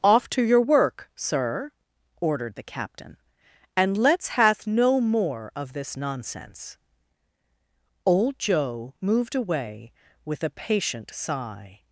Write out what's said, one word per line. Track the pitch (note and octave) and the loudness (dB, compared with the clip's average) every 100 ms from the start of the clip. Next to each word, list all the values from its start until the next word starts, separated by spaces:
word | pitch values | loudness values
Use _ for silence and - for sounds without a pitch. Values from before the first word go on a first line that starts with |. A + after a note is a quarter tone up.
"Off | G3 A3+ - | 6 4 4
to | - | -2
your | A#3 A#3+ | 4 4
work, | A#3+ D4 C#3+ - - | 6 4 4 -2 -20
sir," | - - C#3+ A#2+ C#3+ D4 _ _ _ _ _ | -12 -4 -2 0 -4 -8 _ _ _ _ _
ordered | E3 C#3+ A#2 | -2 -2 -4
the | A2+ | -10
captain, | - C3+ G#2+ - - - _ _ _ _ _ - | -12 -8 -8 -10 -18 -20 _ _ _ _ _ 0
"and | F#3+ G3 | 2 4
let's | B3 F4 - | 4 2 -2
hath | - A3 G#3+ G#3+ | 4 4 4 -2
no | A3 B3 C4 | 2 4 4
more | A3+ A3 F3 A#2 A2 - | 2 2 0 -2 -8 -8
of | C#3 | -8
this | C#3 C#3 C3 | -8 -8 -6
nonsense." | C#3 C3+ A2 F2+ - - - - _ _ _ _ _ _ _ _ _ _ _ _ - | -6 -6 -8 -12 -14 -18 -20 -20 _ _ _ _ _ _ _ _ _ _ _ _ 2
Old | F3+ B3 C4+ | 4 2 -2
Joe | - E3+ C3+ A#2+ A#2+ _ | -2 0 0 -6 -10 _
moved | F#3+ A3+ A#3+ | 0 0 0
away | C4+ G3 D#3 A2+ G#2+ A2+ _ _ _ | -4 -2 -4 -4 -10 -16 _ _ _
with | - D3+ | -8 -4
a | D#3 | -4
patient | - - G#3+ - A#2+ G#2 | -6 -2 -2 -2 -8 -12
sigh. | - - C#3 A#2 G2 G2 G2 _ | -12 -6 -6 -6 -12 -16 -20 _